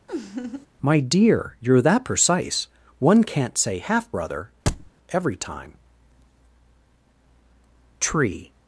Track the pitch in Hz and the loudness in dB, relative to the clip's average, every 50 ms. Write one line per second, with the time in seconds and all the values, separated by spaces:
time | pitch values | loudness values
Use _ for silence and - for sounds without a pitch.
0 | _ - 427 285 214 196 196 247 247 240 226 285 - _ _ _ - 139 156 156 | _ -10 -12 -10 -10 -10 -12 -12 -12 -12 -14 -14 -18 _ _ _ 0 2 2 2
1 | 131 123 156 185 220 226 156 98 - - - _ 113 123 131 127 120 151 196 254 | 2 2 2 4 4 4 4 2 -2 -8 -14 _ 0 4 4 6 6 4 2 2
2 | 262 - 98 - - - 175 180 - - - - - _ _ _ _ _ _ _ | 0 -2 -2 0 2 2 2 0 -2 -4 -6 -8 -8 _ _ _ _ _ _ _
3 | 127 156 202 233 220 - - 151 131 117 - - - 117 95 87 - - 214 233 | 4 6 6 6 4 2 0 -2 -2 -2 -2 -4 -4 -4 -4 -6 -4 -2 -2 -2
4 | 226 _ - 92 82 80 69 73 - - _ _ _ - - - - - _ _ | -2 _ -8 -8 -6 -6 -8 -8 -10 -12 _ _ _ -4 -4 -4 -14 -20 _ _
5 | _ - - 185 180 156 98 - - - 76 71 65 64 - _ _ _ _ _ | _ -4 -4 -2 -2 -2 -6 -6 -10 -12 -12 -14 -14 -18 -20 _ _ _ _ _
6 | _ _ _ _ _ _ _ _ _ _ _ _ _ _ _ _ _ _ _ _ | _ _ _ _ _ _ _ _ _ _ _ _ _ _ _ _ _ _ _ _
7 | _ _ _ _ _ _ _ _ _ _ _ _ _ _ _ _ _ _ _ _ | _ _ _ _ _ _ _ _ _ _ _ _ _ _ _ _ _ _ _ _
8 | - - - 160 135 101 85 80 - - _ _ _ | -6 -2 0 0 0 -2 -2 -8 -16 -20 _ _ _